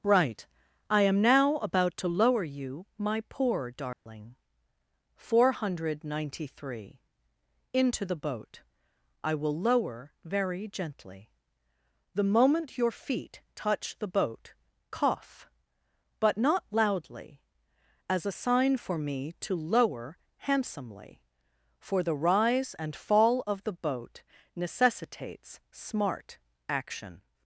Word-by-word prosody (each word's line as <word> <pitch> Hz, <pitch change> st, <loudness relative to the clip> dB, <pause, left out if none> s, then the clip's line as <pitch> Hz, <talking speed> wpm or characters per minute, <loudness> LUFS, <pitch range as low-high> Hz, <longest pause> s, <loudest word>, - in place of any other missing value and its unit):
Right. 185 Hz, -, +3 dB, 0.4 s
I 210 Hz, -1 st, +6 dB
am 195 Hz, 0 st, +4 dB
now 275 Hz, +6 st, +6 dB
about 180 Hz, -, +1 dB
to 180 Hz, -, -2 dB
lower 220 Hz, +5 st, +4 dB
you 140 Hz, +3 st, -8 dB
MY 210 Hz, +1 st, -1 dB
POOR 240 Hz, -, -1 dB
DARLING. 120 Hz, -3 st, -11 dB, 0.8 s
Four 240 Hz, +3 st, +5 dB
hundred 165 Hz, -, -3 dB
ninety 150 Hz, -1 st, -6 dB
three 120 Hz, -8 st, -10 dB, 0.7 s
into 255 Hz, -4 st, +2 dB
the 185 Hz, -2 st, -2 dB
boat. 145 Hz, -8 st, -7 dB, 0.6 s
I 155 Hz, 0 st, +1 dB
will 150 Hz, 0 st, -1 dB
lower 165 Hz, -, 0 dB
very 190 Hz, +2 st, -2 dB
gently. 135 Hz, -, -9 dB, 0.9 s
The 205 Hz, -, +2 dB
moment 260 Hz, +9 st, +4 dB
your 235 Hz, -1 st, +4 dB
feet 245 Hz, +2 st, -6 dB
touch 210 Hz, 0 st, -2 dB
the 210 Hz, -, -3 dB
boat, 180 Hz, -, -2 dB, 0.3 s
cough, -, -, -2 dB, 0.7 s
but 215 Hz, -1 st, +4 dB
not 300 Hz, -, +2 dB
loudly, 195 Hz, -9 st, -1 dB, 0.7 s
as 185 Hz, -1 st, 0 dB
a 200 Hz, -, 0 dB
sign 255 Hz, +5 st, +2 dB
for 185 Hz, -8 st, -4 dB
me 145 Hz, 0 st, -4 dB
to 195 Hz, -, -2 dB
lower 165 Hz, -, +1 dB, 0.3 s
handsomely, 145 Hz, -, -3 dB, 0.6 s
for 190 Hz, -1 st, -1 dB
the 170 Hz, -3 st, -1 dB
rise 220 Hz, -, +3 dB
and 155 Hz, -1 st, -7 dB
fall 225 Hz, +4 st, +4 dB
of 205 Hz, -1 st, -3 dB
the 215 Hz, -, -2 dB
boat 140 Hz, -9 st, -6 dB, 0.3 s
necessitates 225 Hz, +8 st, -1 dB
smart 205 Hz, -4 st, -4 dB, 0.3 s
action. -, -, -5 dB
190 Hz, 115 wpm, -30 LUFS, 150-225 Hz, 0.9 s, I